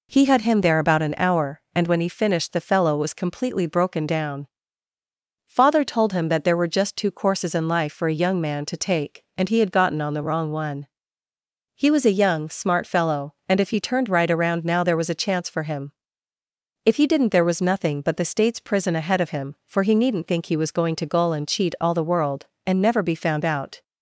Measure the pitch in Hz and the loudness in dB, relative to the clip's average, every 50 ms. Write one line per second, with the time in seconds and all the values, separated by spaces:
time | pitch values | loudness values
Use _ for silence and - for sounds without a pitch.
0 | _ _ - 269 277 262 269 247 214 233 226 208 185 170 160 160 151 170 156 156 | _ _ 2 4 4 6 4 2 2 2 2 4 4 4 2 2 2 2 2 2
1 | 160 147 - - 180 185 180 170 147 139 147 _ _ _ _ 175 175 170 175 170 | 2 -2 -2 0 0 0 2 0 -2 -4 -6 _ _ _ _ -2 0 2 0 0
2 | 170 170 - - 220 208 190 165 - - - 170 - - 202 190 180 160 147 147 | 0 -4 -2 -2 0 0 0 0 -2 -4 -4 -6 -2 0 2 2 2 2 0 0
3 | 151 156 - - 190 180 - - - - - 196 175 160 - 175 180 180 - 165 | -2 -4 -4 -4 -6 -6 -4 -4 -6 -4 -2 -2 -4 0 0 0 0 0 -2 -6
4 | 156 147 165 160 156 147 139 139 143 _ _ _ _ _ _ _ _ _ _ _ | -4 -2 -2 -4 -4 -6 -8 -10 -12 _ _ _ _ _ _ _ _ _ _ _
5 | _ _ _ _ _ _ _ _ _ _ - - 254 285 302 311 277 - - 233 | _ _ _ _ _ _ _ _ _ _ 2 4 4 6 4 2 0 0 0 0
6 | 220 214 185 180 160 160 165 156 - 180 170 170 175 170 - 196 202 - _ - | 0 2 2 -2 0 0 0 0 2 0 2 2 0 0 0 0 -2 -2 _ -4
7 | - 202 - - - 196 196 - - 165 - 170 160 160 165 170 156 147 - - | -4 -4 -4 0 -2 0 0 0 -4 -2 -2 -2 -2 0 0 -2 -2 -4 -4 -4
8 | 170 160 160 151 175 180 190 180 160 151 147 143 147 - - - - - 185 160 | -2 -2 0 0 0 0 0 0 -2 -2 -4 -4 -6 -8 -8 -8 -4 -2 -2 -2
9 | 147 - _ - _ _ _ - 185 - 220 226 220 185 - 190 185 180 147 151 | -2 -6 _ -20 _ _ _ -4 -2 0 2 2 2 2 2 2 2 2 0 -4
10 | 147 147 147 151 147 156 156 165 160 151 151 156 156 151 143 139 143 _ _ _ | -4 -4 -4 -4 -4 -2 -2 -2 -2 -4 -4 -4 -6 -6 -6 -8 -12 _ _ _
11 | _ _ _ _ _ _ _ _ _ _ _ _ _ _ _ _ - 285 302 294 | _ _ _ _ _ _ _ _ _ _ _ _ _ _ _ _ 2 2 2 4
12 | - 226 190 190 202 196 165 156 151 156 - - - 190 175 175 - - - 180 | 2 2 4 4 2 2 2 0 -4 -6 -8 -6 -2 0 0 0 -2 0 0 0
13 | 170 160 151 143 143 151 _ _ _ - 190 190 196 - - 202 - - 247 262 | 0 0 -2 -2 -4 -10 _ _ _ 0 0 0 0 0 -2 -4 -2 -2 -2 -2
14 | 262 208 185 170 170 170 170 160 170 170 170 170 160 170 170 175 175 175 170 160 | 0 2 2 2 2 2 2 0 0 0 -2 -2 -2 -2 0 0 2 2 0 0
15 | 165 170 165 - - 208 190 180 170 - - 170 151 156 151 143 139 143 _ _ | 0 -2 -4 -4 -2 -2 -2 -2 -4 -4 -6 -6 -4 -4 -6 -6 -8 -10 _ _
16 | _ _ _ _ _ _ _ _ _ _ _ _ _ _ _ _ _ 226 220 - | _ _ _ _ _ _ _ _ _ _ _ _ _ _ _ _ _ 2 4 4
17 | 294 285 320 302 262 208 - 180 170 175 170 - 180 180 190 - - 160 147 143 | 2 2 4 2 2 2 4 2 2 2 0 0 0 -2 -2 0 -2 -4 -4 -2
18 | 143 165 156 - 175 - - - 214 233 - - _ - 208 196 180 196 165 160 | -2 -4 -2 -2 -4 -2 0 0 0 0 0 -4 _ -2 -2 0 0 0 -2 -2
19 | 151 170 196 185 175 - - 143 135 139 147 _ _ _ - 196 190 208 214 214 | 0 0 0 0 0 -2 -2 -6 -6 -8 -10 _ _ _ -2 0 2 4 4 4
20 | 240 262 226 170 160 - 180 170 - - 170 151 160 151 _ - 170 165 160 - | 2 2 0 -4 -2 -2 -2 -2 0 -2 -2 -2 -2 -2 _ -2 0 0 -2 -4
21 | 170 147 - 170 175 170 160 147 147 - - - 196 170 - - 165 170 170 170 | -4 -2 0 0 0 0 0 -2 -4 -6 -2 -2 -2 -2 -2 -2 -2 0 0 0
22 | 156 165 175 175 156 143 139 139 - _ _ _ _ 185 185 190 190 220 240 240 | 0 0 0 0 0 -2 -4 -6 -10 _ _ _ _ -2 0 2 2 2 2 2
23 | 180 170 165 - - 165 151 151 151 165 156 139 135 - - - _ _ _ _ | 0 -2 -4 -2 -2 -2 -2 0 -2 -2 -2 -2 -6 -8 -14 -20 _ _ _ _